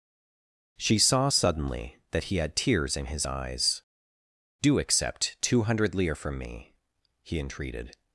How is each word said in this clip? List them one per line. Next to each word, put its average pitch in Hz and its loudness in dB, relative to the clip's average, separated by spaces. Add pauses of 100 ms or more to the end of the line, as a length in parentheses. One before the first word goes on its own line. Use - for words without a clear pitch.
(760)
She 107 2
saw 135 4
suddenly 69 0 (140)
that 82 -2
he 98 -2
had 78 -2
tears 80 2
in 71 -4
his 73 -4
eyes. 65 -2 (800)
"Do 139 6
accept - -2
two 120 2
hundred 107 2
lire 87 2
from 71 -6
me!" 58 -12 (460)
he - -4
entreated. 64 -8 (180)